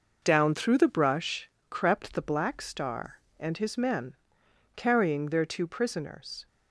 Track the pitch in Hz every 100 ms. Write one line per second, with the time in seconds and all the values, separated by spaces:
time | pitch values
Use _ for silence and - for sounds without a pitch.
0 | _ _ - 156 151 151 - 254 320 -
1 | 139 147 - - - _ _ - 175 202
2 | - - - 151 190 - - - 139 113
3 | - - _ _ 156 165 214 - 254 185
4 | 127 - _ _ _ _ _ - 233 240
5 | 180 147 147 160 160 - 170 - 233 175
6 | 143 - - - - _ _